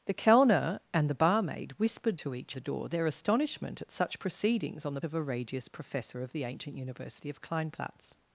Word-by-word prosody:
The 195 - 0
Kellner 220 -6 +7
and 155 -3 +4
the 145 - 0
barmaid 165 - +2
whispered 225 - +1
to 140 -3 -5
each 125 +3 -8
the 135 - -8
door - - -4
their 165 -1 0
astonishment 205 - 0
at - - -11
such - - -1
proceedings 205 -3 0
on 145 -1 -3
the 140 - -4
of 165 -1 -4
a 165 - 0
Regius 125 -2 -4
Professor 125 - -7
of 130 0 -7
the 150 - -3
ancient 130 +4 -7
university 130 +3 -8
of 145 0 -9
Kleinplatz. 160 -1 -6
160 Hz, 195 wpm, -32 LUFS, 135-195 Hz, -, Kellner